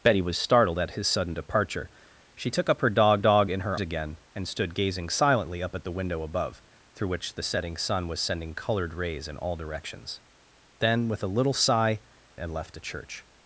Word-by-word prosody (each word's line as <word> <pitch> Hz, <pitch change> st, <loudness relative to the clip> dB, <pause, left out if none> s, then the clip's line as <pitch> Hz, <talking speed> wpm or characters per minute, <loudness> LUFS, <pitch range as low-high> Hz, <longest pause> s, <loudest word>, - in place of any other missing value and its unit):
Betty 100 Hz, -, +7 dB
was 85 Hz, -1 st, -2 dB
startled 115 Hz, -9 st, +5 dB
at 90 Hz, -, -1 dB
his 105 Hz, -1 st, -2 dB
sudden 85 Hz, -4 st, +2 dB
departure; -, -, -2 dB, 0.4 s
she -, -, -4 dB
took -, -, -1 dB
up -, -, +3 dB
her -, -, +5 dB
dog 105 Hz, -1 st, +6 dB
dog 105 Hz, -2 st, +5 dB
in 95 Hz, +1 st, -2 dB
her 95 Hz, 0 st, -2 dB
again, 80 Hz, -3 st, -5 dB, 0.2 s
and 95 Hz, -2 st, -6 dB
stood 90 Hz, -2 st, -3 dB
gazing 95 Hz, -4 st, -1 dB
silently 95 Hz, -, +3 dB
up 90 Hz, -, -5 dB
at 95 Hz, -, -8 dB
the 90 Hz, -1 st, -6 dB
window 90 Hz, -4 st, -3 dB
above, 80 Hz, -, -4 dB, 0.3 s
through -, -, -4 dB
which -, -, -4 dB
the -, -, -7 dB
setting 85 Hz, -2 st, -2 dB
sun 90 Hz, -3 st, -1 dB
was 80 Hz, -, -5 dB
sending 80 Hz, -4 st, -2 dB
coloured 90 Hz, -7 st, -3 dB
rays 85 Hz, -5 st, -5 dB
in 75 Hz, -, -10 dB
all 90 Hz, 0 st, -4 dB
directions. 75 Hz, -2 st, -9 dB, 0.6 s
Then 115 Hz, +1 st, +3 dB
with 110 Hz, -1 st, -4 dB
a -, -, 0 dB
little 130 Hz, +8 st, +2 dB
sigh 110 Hz, -2 st, +4 dB, 0.4 s
and 85 Hz, -1 st, -7 dB
left 80 Hz, -1 st, -8 dB
the -, -, -13 dB
church. -, -, -10 dB
90 Hz, 205 wpm, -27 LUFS, 85-105 Hz, 0.6 s, Betty